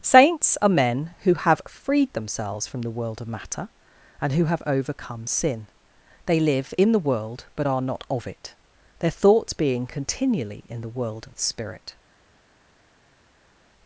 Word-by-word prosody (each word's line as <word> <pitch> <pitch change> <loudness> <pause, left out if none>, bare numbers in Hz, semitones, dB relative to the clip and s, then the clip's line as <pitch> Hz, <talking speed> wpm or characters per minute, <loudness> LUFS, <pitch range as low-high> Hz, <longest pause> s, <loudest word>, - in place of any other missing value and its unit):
Saints 290 +5 +8
are 205 - +7
men 140 -1 +2
who 180 -2 +4
have 160 -3 +3
freed 280 -1 0
themselves 105 -1 -5
from 130 - -8
the 115 - -5
world 115 0 -6
of 120 - -10
matter 110 -3 -7 0.5
and 140 - -1
who 170 +3 +3
have 165 0 -1
overcome 135 -4 -4
sin. 120 -5 -1 0.6
They 165 -2 +2
live 140 -4 0
in 200 +5 +5
the 220 - +5
world 125 - -3
but 150 -1 -2
are 130 -2 0
not 130 0 -4
of 125 -5 -3
it, - - -13 0.4
their 170 - +1
thoughts 205 +7 +5
being 125 -5 -1
continually 145 - -3
in 115 0 -9
the 115 - -9
world 110 -2 -7
of - - -22
the - - -6
Spirit. - - -4
135 Hz, 160 wpm, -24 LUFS, 115-170 Hz, 0.6 s, Saints